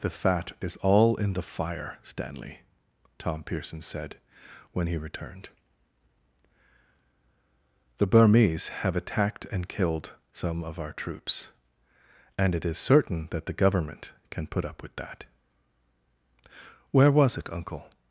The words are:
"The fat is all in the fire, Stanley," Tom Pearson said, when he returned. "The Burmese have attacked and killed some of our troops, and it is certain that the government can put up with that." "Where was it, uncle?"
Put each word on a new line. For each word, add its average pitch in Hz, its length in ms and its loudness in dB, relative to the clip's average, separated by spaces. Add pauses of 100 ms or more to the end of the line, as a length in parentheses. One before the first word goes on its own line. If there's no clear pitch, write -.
"The 95 80 -2
fat 90 520 -2
is - 160 -6
all 107 380 6
in 101 180 -2
the 90 100 -4
fire, 82 580 -8
Stanley," - 600 -10 (580)
Tom 78 240 -6
Pearson 80 380 -8
said, 78 360 -10 (540)
when 87 160 -2
he 82 100 -2
returned. 78 520 -12 (2500)
"The 101 80 4
Burmese 107 600 6
have - 260 -4
attacked - 500 -2
and 90 240 -4
killed 82 440 -2 (200)
some 85 300 -4
of 80 160 -8
our 76 120 -6
troops, - 600 -6 (840)
and 95 200 2
it 82 100 -4
is 82 140 -2
certain 85 500 2
that 82 160 -6
the - 80 -6
government 87 600 0 (180)
can 78 160 -6
put - 180 -4
up 76 160 -12
with - 140 -14
that." - 320 -12 (1600)
"Where 143 220 6
was 139 260 4
it, - 160 -8
uncle?" 82 380 -10 (200)